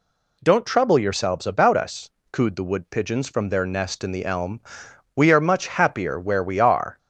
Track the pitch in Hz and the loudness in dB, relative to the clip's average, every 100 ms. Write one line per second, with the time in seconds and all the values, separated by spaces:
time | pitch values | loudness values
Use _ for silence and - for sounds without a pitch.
0 | _ _ _ _ 156 214 - 240 254 151 | _ _ _ _ 4 4 4 0 4 2
1 | 98 - 98 90 104 98 214 - - - | 2 -2 -2 -2 -2 4 4 4 -4 -12
2 | - _ _ - 117 92 90 95 - 117 | -18 _ _ -2 -2 -2 -4 -4 -4 -6
3 | 104 117 135 120 101 95 92 95 92 - | -4 -6 -4 -4 -2 -2 -2 -4 -6 -6
4 | 98 92 95 92 90 113 - - - _ | -8 -6 -4 -4 -6 -10 -16 -20 -20 _
5 | _ - 160 156 160 185 - - 175 - | _ 2 4 4 4 -2 -4 -2 -2 0
6 | 85 73 92 98 92 95 120 82 - - | -6 -6 -2 -2 0 2 2 2 -2 -12